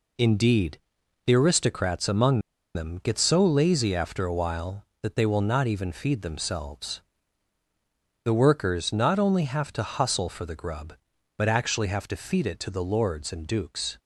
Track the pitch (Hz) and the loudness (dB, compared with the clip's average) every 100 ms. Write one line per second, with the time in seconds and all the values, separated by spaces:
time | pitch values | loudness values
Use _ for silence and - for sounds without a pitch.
0 | _ - 120 104 120 117 85 - _ _ | _ 2 2 4 4 4 2 -6 _ _
1 | _ _ - 123 156 - 123 - 92 87 | _ _ 4 6 6 2 0 -2 -2 -2
2 | - 101 127 127 - _ _ 85 80 87 | 0 2 4 2 -2 _ _ -8 -6 -6
3 | - 110 - 165 196 143 165 165 113 87 | -6 -2 2 4 4 4 2 2 0 0
4 | 80 - 90 87 85 82 87 98 _ _ | -2 -4 -2 -2 -2 -4 -6 -10 _ _
5 | 107 - 110 104 101 127 123 101 92 - | -6 0 2 2 2 2 0 -2 -4 -4
6 | 139 127 87 78 - 85 73 73 - - | -4 -2 -4 -6 -6 -6 -8 -12 -10 -12
7 | _ _ _ _ _ _ _ _ _ _ | _ _ _ _ _ _ _ _ _ _
8 | _ _ 117 113 139 147 95 87 - 104 | _ _ -2 4 4 4 0 -2 -2 0
9 | 127 196 202 190 143 147 143 - 104 - | 2 2 2 2 0 -4 -4 -6 -6 -2
10 | 127 - 87 - 80 82 87 78 76 - | -2 0 -4 -6 -10 -8 -8 -8 -12 -18
11 | _ _ _ - 107 113 - - 104 101 | _ _ _ -2 0 2 0 -4 -2 -4
12 | - 98 - 185 104 82 - 92 90 107 | -6 -10 -2 -2 -2 -6 -8 -6 -2 0
13 | 107 78 - 82 78 110 - - - - | 0 -2 -8 -10 -4 -4 -4 -8 -8 -10